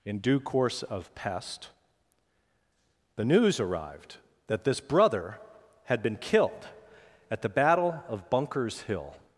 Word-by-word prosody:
In 105 Hz, 0 st, -6 dB
due 130 Hz, +7 st, +3 dB
course 130 Hz, -2 st, -1 dB
of -, -, -9 dB
pest, -, -, -7 dB, 1.5 s
the 105 Hz, -, -3 dB
news 195 Hz, -, +5 dB
arrived 75 Hz, -5 st, -6 dB, 0.3 s
that 110 Hz, -, -3 dB
this 135 Hz, -2 st, +1 dB
brother 205 Hz, +7 st, +3 dB, 0.5 s
had 125 Hz, -4 st, -1 dB
been 110 Hz, -2 st, -1 dB
killed -, -, +1 dB, 0.6 s
at -, -, -5 dB
the -, -, 0 dB
battle 170 Hz, +4 st, +3 dB
of 105 Hz, -6 st, -9 dB
Bunker's 130 Hz, -3 st, -1 dB
hill. 85 Hz, -10 st, -7 dB
125 Hz, 130 wpm, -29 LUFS, 105-155 Hz, 1.5 s, news